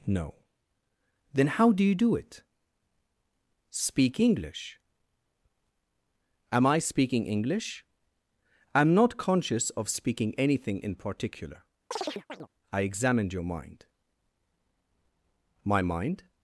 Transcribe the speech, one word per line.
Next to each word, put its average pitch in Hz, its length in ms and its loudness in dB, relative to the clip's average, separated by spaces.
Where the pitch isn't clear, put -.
"No." 85 300 -2
"Then 135 140 4
how 226 240 4
do 196 120 4
you 202 100 4
do 208 220 2
it?" - 280 -10
"Speak - 500 0
English? 175 600 0
Am 123 140 2
I 147 140 4
speaking 131 480 0
English? 113 580 -4
I'm 151 200 4
not 233 240 4
conscious 165 540 0
of 107 180 -6
speaking 117 480 -2
anything 131 420 0
in 101 160 -6
particular. - 720 -10
I 98 80 -2
examined 101 520 0
your 87 120 -6
mind" 82 420 -10
"My 98 160 2
mind?" 92 440 -4